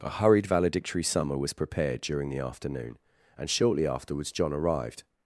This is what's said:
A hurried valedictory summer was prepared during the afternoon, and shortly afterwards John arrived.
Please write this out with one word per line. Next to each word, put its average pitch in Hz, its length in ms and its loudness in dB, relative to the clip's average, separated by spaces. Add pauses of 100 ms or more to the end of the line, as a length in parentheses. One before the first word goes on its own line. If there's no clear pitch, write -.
A - 60 -6
hurried 104 380 6
valedictory 87 560 0
summer 71 340 0
was 71 160 -2
prepared 71 480 -2
during 71 300 -2
the 67 80 -4
afternoon, 64 580 -6 (400)
and 71 100 -6
shortly 92 380 2
afterwards 71 460 -4
John 82 200 0
arrived. 73 520 -2 (220)